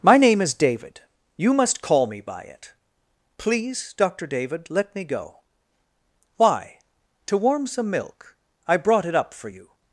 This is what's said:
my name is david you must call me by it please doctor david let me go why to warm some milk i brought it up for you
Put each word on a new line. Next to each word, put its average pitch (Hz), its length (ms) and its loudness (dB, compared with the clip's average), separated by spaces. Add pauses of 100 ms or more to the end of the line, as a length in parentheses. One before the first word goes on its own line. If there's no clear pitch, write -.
my 208 140 8
name 226 240 4
is 160 140 -2
david - 460 -2 (360)
you 220 160 2
must 269 280 0
call 135 260 2
me 104 140 -10
by 92 200 -12
it - 320 -20 (640)
please 233 580 -4
doctor 180 300 -2
david 139 460 -8
let 196 240 -4
me 196 80 -10
go 113 380 -8 (960)
why 165 420 0 (480)
to 202 100 0
warm 269 300 0
some 226 220 -6
milk - 460 -8 (320)
i 175 100 2
brought 208 280 2
it 170 80 -4
up 156 200 -2
for - 160 -14
you 92 240 -16 (220)